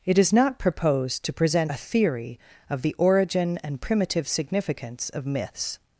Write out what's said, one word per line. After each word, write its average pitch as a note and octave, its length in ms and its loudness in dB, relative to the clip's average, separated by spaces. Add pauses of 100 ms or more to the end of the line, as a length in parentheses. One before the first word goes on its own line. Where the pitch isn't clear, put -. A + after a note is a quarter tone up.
It F#3 120 4
is F#3+ 160 4
not C4 240 4
proposed C#3 640 0
to D3 100 -6
present D#3+ 400 0
a D3 60 -4
theory C3 640 -2 (320)
of C3+ 120 -2
the D#3 160 0
origin F3+ 640 2
and C#3+ 160 -6
primitive F#3+ 480 0
significance C#3+ 840 -4
of C3 160 -6
myths. - 520 -6 (220)